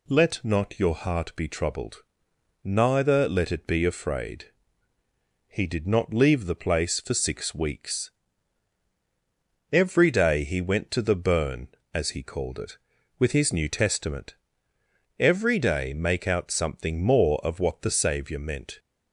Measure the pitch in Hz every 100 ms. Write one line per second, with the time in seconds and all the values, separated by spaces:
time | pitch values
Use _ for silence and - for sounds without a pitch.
0 | - 135 165 - 113 101 101 - 92 78
1 | 92 85 82 - 78 - 76 71 55 -
2 | _ _ _ _ _ _ 95 101 123 135
3 | 139 139 139 92 80 85 - 82 87 -
4 | - 65 57 55 - _ _ _ _ _
5 | _ _ _ _ _ - 90 85 82 110
6 | - 110 143 143 87 85 95 82 85 -
7 | - 123 - 76 - 76 78 64 - -
8 | - _ _ _ _ _ _ _ _ _
9 | _ _ _ _ _ _ _ 160 185 -
10 | 175 110 85 76 71 90 90 101 - -
11 | 110 95 90 85 71 62 64 _ _ 85
12 | 76 - - 73 65 62 50 - _ _
13 | _ _ 123 147 147 85 76 - 107 -
14 | - 71 - _ _ _ _ _ _ _
15 | _ - 151 185 226 233 117 73 65 73
16 | 85 90 101 87 - - 80 - 82 82
17 | 98 135 80 76 - 85 87 - - -
18 | 85 71 71 73 73 71 - - _ _
19 | _